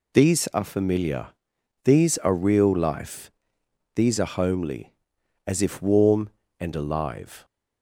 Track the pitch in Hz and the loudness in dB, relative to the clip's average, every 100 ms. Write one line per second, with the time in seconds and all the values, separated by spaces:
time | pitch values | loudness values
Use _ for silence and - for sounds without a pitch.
0 | _ - 151 165 - - 104 101 95 92 | _ 4 4 2 -2 -4 -4 -6 -2 -2
1 | 82 65 - _ _ _ _ _ 127 147 | -2 -6 -10 _ _ _ _ _ 2 4
2 | 165 - 92 90 95 104 101 90 82 73 | 4 0 0 0 2 4 4 2 -2 -4
3 | 85 - - _ _ _ _ _ _ - | -12 -16 -20 _ _ _ _ _ _ -2
4 | 120 104 90 - 92 92 80 62 50 _ | 0 0 -4 -2 -2 -2 -6 -8 -14 _
5 | _ _ _ _ - 92 95 - 95 104 | _ _ _ _ -10 -4 -4 -2 2 4
6 | 104 107 107 _ _ _ 87 78 73 78 | 4 2 -4 _ _ _ -8 -6 -4 -4
7 | 73 53 50 - _ _ _ _ | -6 -8 -18 -20 _ _ _ _